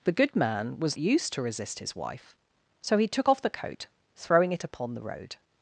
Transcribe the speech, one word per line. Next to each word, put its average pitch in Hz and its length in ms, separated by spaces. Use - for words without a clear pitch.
The 180 80
good 269 240
man 117 440
was 156 180
used 220 360
to - 80
resist 113 380
his 90 160
wife, - 400
so - 160
he 214 100
took 269 240
off 269 140
the 214 80
coat, - 360
throwing 175 360
it 175 120
upon 123 300
the 113 80
road. 107 340